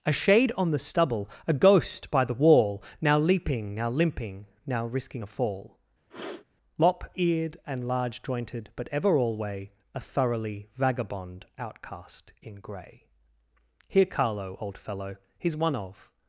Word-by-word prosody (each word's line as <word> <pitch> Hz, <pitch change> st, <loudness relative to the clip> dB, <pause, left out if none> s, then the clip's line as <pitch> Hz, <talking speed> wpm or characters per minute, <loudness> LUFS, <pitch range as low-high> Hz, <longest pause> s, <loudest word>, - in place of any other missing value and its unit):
A -, -, +1 dB
shade 215 Hz, -, +5 dB
on 185 Hz, -3 st, +1 dB
the 145 Hz, -, +1 dB
stubble, 120 Hz, -, +1 dB, 0.2 s
a 160 Hz, -, +2 dB
ghost 190 Hz, +6 st, +5 dB
by 130 Hz, -3 st, +3 dB
the 125 Hz, -, -3 dB
wall, 115 Hz, -8 st, +5 dB, 0.2 s
Now 150 Hz, -1 st, +5 dB
leaping, 145 Hz, -, 0 dB
now 115 Hz, +1 st, -2 dB
limping, 115 Hz, -, -2 dB, 0.2 s
now 120 Hz, -4 st, -3 dB
risking 125 Hz, -1 st, -5 dB
a 105 Hz, -, -9 dB
fall, 100 Hz, 0 st, -5 dB, 1.0 s
Lop 175 Hz, +3 st, +3 dB
eared 165 Hz, -2 st, 0 dB
and 125 Hz, -3 st, -6 dB
large 125 Hz, -1 st, -3 dB
jointed, 120 Hz, -4 st, -6 dB
but 120 Hz, -, -7 dB
ever 150 Hz, +4 st, +2 dB
alway 105 Hz, -5 st, -3 dB, 0.2 s
A 135 Hz, -, -7 dB
thoroughly 110 Hz, -5 st, -3 dB
vagabond 105 Hz, -9 st, -3 dB
outcast -, -, -11 dB
in 110 Hz, -3 st, -15 dB
gray. 100 Hz, -2 st, -15 dB, 0.8 s
Here, 195 Hz, -1 st, +5 dB
Carlo, 105 Hz, -, -3 dB
old 100 Hz, -2 st, -7 dB
fellow, 100 Hz, -1 st, -9 dB, 0.2 s
he's 170 Hz, -3 st, -2 dB
one 160 Hz, -2 st, 0 dB
of 95 Hz, -3 st, -11 dB
125 Hz, 145 wpm, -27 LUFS, 105-155 Hz, 1.0 s, shade